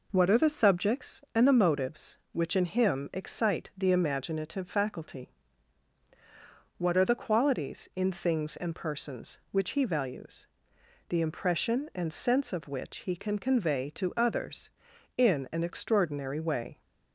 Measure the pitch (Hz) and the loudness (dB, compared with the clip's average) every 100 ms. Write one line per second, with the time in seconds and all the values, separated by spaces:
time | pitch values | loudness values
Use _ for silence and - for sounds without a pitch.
0 | _ 185 175 233 311 - 208 180 202 254 | _ 2 4 6 4 4 4 4 0 -2
1 | - - - 226 254 254 185 143 135 - | -6 -12 -4 4 6 6 4 2 -4 -6
2 | - - _ 165 165 190 180 226 220 135 | -14 -14 _ -4 0 0 0 2 2 0
3 | 143 - - - 220 160 - - 185 180 | -4 -8 -6 -2 0 0 -6 -2 2 4
4 | 165 139 - 156 156 196 180 208 208 180 | 2 -2 -4 -6 -4 -8 -4 -2 -2 -4
5 | 151 135 127 _ _ _ _ _ _ _ | -10 -12 -14 _ _ _ _ _ _ _
6 | _ _ - - - - _ _ 175 175 | _ _ -20 -20 -20 -20 _ _ 0 4
7 | 190 240 - 220 285 208 139 - - - | 2 0 2 2 2 0 -4 -8 -10 -2
8 | 185 185 175 160 151 - 175 160 160 147 | -2 0 0 0 -2 -4 -4 -4 -6 -4
9 | - 127 - - _ 196 190 285 247 160 | -6 -8 -12 -16 _ -2 0 -2 0 0
10 | 131 131 - - - _ _ _ _ _ | -2 -8 -12 -14 -16 _ _ _ _ _
11 | _ 170 160 - 185 170 - 240 302 - | _ 0 0 0 -2 0 0 -2 -2 -4
12 | 165 - - 262 - 170 147 139 - - | -2 0 2 2 0 -4 -4 -6 -6 -8
13 | - 180 214 208 262 254 165 135 139 - | -6 -4 -2 -2 0 2 2 0 -2 -4
14 | 196 - 240 139 - - - _ _ - | -4 0 0 0 -6 -10 -16 _ _ -20
15 | _ - 247 143 135 165 170 - - 214 | _ 2 2 2 -2 -2 -2 -4 0 2
16 | 165 143 135 147 160 135 - - _ _ | 2 -2 -4 -4 -2 -2 -4 -14 _ _
17 | _ | _